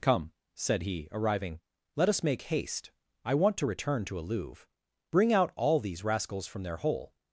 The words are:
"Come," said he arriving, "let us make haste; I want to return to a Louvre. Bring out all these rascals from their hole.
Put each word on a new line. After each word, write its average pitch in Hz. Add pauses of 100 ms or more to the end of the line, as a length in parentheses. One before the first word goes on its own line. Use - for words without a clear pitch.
"Come," 92 (220)
said 101
he 87
arriving, 101 (360)
"let 175
us 202
make 143
haste; - (340)
I 127
want 190
to 143
return 120
to 92
a -
Louvre. 82 (440)
Bring 220
out 190
all 143
these 92
rascals 107
from 98
their 85
hole. 80 (200)